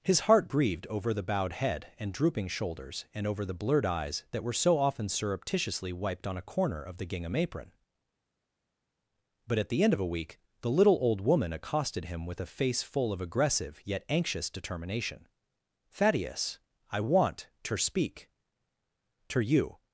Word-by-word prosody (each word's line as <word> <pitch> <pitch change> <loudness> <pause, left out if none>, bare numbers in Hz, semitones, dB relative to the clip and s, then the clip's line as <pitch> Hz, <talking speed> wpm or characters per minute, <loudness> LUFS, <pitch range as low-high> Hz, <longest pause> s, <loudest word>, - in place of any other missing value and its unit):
His 190 -3 +5
heart 220 -2 +7
grieved 115 - +1
over 110 +2 -1
the 100 -2 -3
bowed 95 -2 -1
head - - -2
and 100 -2 -5
drooping 135 - +1
shoulders, 75 -6 -5
and 105 -1 -3
over 105 0 -2
the 95 - -5
blurred 135 +11 +2
eyes 80 -5 -2
that - - -4
were 120 +1 -3
so 175 +5 +5
often 140 -6 +1
surreptitiously 100 - -2
wiped 95 +1 -5
on 95 -2 -4
a 90 - -10
corner 190 -3 -1
of 90 -1 -12
the 95 - -6
gingham 85 -1 -5
apron. 170 0 -2 1.7
But 115 -1 0
at 105 - 0
the 185 - +2
end 220 - +6
of - - +2
a 95 - 0
week 85 -2 -6 0.2
the 120 - -2
little 190 +5 +7
old 115 -5 +2
woman 90 -3 +3
accosted 130 - -3
him 85 -1 -7
with 90 +1 -8
a 95 - -4
face 125 +8 0
full 125 -6 -1
of 95 - -5
aggressive 125 - +1
yet 100 -1 -4
anxious 165 +3 0
determination. 90 +4 -6 0.6
"Thaddeus, - - +1 0.3
I - - 0
want - - +3
ter - - -3
speak - - 0 1.0
ter - - +1
you - - +2
105 Hz, 170 wpm, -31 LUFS, 90-140 Hz, 1.7 s, heart